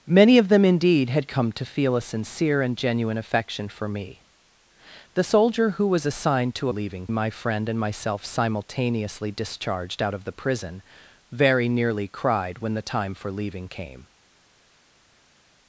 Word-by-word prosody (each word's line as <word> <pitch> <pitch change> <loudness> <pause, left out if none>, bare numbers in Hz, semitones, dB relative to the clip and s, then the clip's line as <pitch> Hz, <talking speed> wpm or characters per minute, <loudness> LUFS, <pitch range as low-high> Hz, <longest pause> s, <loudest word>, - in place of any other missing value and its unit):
Many 205 +8 +9
of 210 -5 +3
them, 205 -2 +7
indeed, 175 -8 +4
had 145 -1 0
come 125 -6 -1
to 115 +5 -7
feel 130 -1 0
a 120 - 0
sincere 140 +7 -1
and 125 -2 -1
genuine 115 -3 -1
affection 110 -2 -3
for 105 +1 -8
me. 105 -2 -9 0.9
The 185 - +2
soldier 225 +2 +4
who 200 +2 0
was 170 -5 +1
assigned 130 -4 0
to 135 - -2
leaving 100 -5 -7
my 110 -1 -1
friend 110 0 -4
and 115 0 -3
myself 105 -1 -4
simultaneously 110 -2 -3
discharged 95 -3 -6
out 100 -1 -1
of 100 -2 -9
the - - -8
prison, 95 -9 -5 0.5
very 130 -2 +4
nearly 115 -4 0
cried 90 -2 -2
when 110 -1 -4
the 110 - -4
time 100 -2 -4
for 100 +1 -9
leaving 95 -2 -8
came. 65 -7 -14
115 Hz, 155 wpm, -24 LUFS, 105-140 Hz, 0.9 s, Many